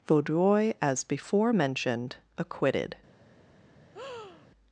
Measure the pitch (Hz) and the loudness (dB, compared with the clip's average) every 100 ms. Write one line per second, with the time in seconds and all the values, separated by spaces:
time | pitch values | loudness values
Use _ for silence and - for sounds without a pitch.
0 | - 156 151 160 190 208 220 - 147 131 | 4 2 4 2 4 4 2 0 -2 -2
1 | - 143 - 202 226 220 139 131 131 117 | -4 -6 0 0 2 2 2 0 -2 -2
2 | 120 - _ - - - 139 95 57 - | -6 -12 _ -10 -10 0 0 0 -4 -10
3 | - - - - - - - - - 392 | -20 -20 -20 -20 -20 -20 -20 -20 -20 -16
4 | 539 480 403 330 - _ _ | -14 -14 -16 -20 -20 _ _